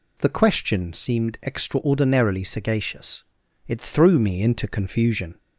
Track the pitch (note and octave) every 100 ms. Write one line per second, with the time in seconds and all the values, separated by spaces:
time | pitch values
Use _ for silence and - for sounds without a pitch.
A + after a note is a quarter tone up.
0 | _ _ C3+ - G#3+ - - G2 F2+ -
1 | - A#2 A2+ A2 - - - C#3 D3 C#3
2 | C3+ C3+ A2 F#2+ G2 - A2 A2 - -
3 | - - _ _ _ _ - A#2 - -
4 | F3 E3 G#2 F2+ A2+ A#2+ G#2+ - F#2+ -
5 | A#2 G#2+ F2 - _